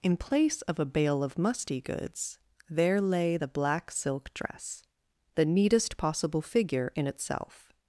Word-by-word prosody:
In 180 -2 +3
place 300 - +2
of 175 -2 -4
a 155 - +2
bale 145 0 +2
of 135 -1 -4
musty 175 - 0
goods, - - -6 0.3
there 170 +4 +3
lay 175 -3 +2
the 150 -4 -2
black 145 +4 -1
silk 135 -1 -3
dress: - - -8 0.5
the 160 - +6
neatest 205 +7 +4
possible 155 0 0
figure 155 - 0
in 150 -2 0
itself. 140 - -6
165 Hz, 150 wpm, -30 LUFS, 145-190 Hz, 0.5 s, the